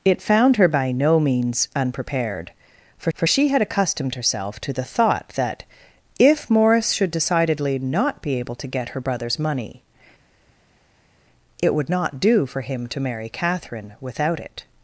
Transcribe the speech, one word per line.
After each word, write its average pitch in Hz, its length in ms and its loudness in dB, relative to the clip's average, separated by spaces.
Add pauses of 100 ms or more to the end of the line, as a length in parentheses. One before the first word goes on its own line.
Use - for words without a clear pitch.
It 190 180 2
found 233 340 4
her 196 120 6
by 139 240 0
no 143 280 4
means 123 560 0
unprepared, 123 760 -4 (480)
for - 160 -2
for 170 120 0
she 277 220 2
had 262 140 2
accustomed 180 520 -2
herself 104 460 -4
to - 120 -6
the 127 120 -4
thought 170 420 0 (100)
that, 120 280 -4 (540)
if 294 320 4
Morris 220 440 4
should 190 180 0
decidedly 156 680 0
not 147 440 -2
be 139 160 -2
able 123 180 -6
to 127 120 -10
get 127 220 -6
her 135 100 -6
brother's 120 380 -4
money, 147 440 -4 (1800)
it 175 100 2
would 143 160 -2
not 170 320 -4
do 208 240 4
for 135 160 -6
him 123 260 -6
to 135 140 -8
marry 117 280 -6
Catherine 123 720 -6
without 151 380 -2
it. - 260 -16 (180)